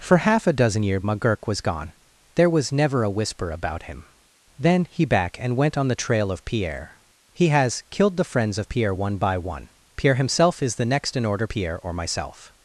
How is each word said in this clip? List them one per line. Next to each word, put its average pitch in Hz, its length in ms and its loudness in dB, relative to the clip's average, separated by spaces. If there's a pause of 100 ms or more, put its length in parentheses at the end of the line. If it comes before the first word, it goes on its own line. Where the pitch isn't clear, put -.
"For - 160 4
half 220 300 2
a 170 60 4
dozen 113 280 2
years 98 220 0
McGurk 104 440 0
was 104 140 -2
gone; 78 320 -4 (400)
there 175 160 4
was 160 220 2
never 139 320 2
a 104 60 0
whisper 98 420 -4
about 80 320 -6
him. 69 220 -14 (520)
Then 170 320 2
he - 160 0
back 98 340 0
and 123 160 -2
went 143 220 0
on 135 120 0
the 120 120 -2
trail 107 300 0
of 90 120 -8
Pierre. 85 520 -6 (360)
He 175 180 2
has 139 420 2
killed 190 260 2
the 180 60 0
friends 107 340 0
of 104 140 -6
Pierre 107 240 0
one 98 240 -2
by 95 200 0
one; 82 320 -8 (280)
Pierre 135 180 2
himself 147 480 2
is 123 140 -4
the 123 80 -2
next 135 320 -2
in 120 80 0
order 104 240 0
Pierre 90 320 -4
or 87 160 -6
myself. 85 580 -8 (120)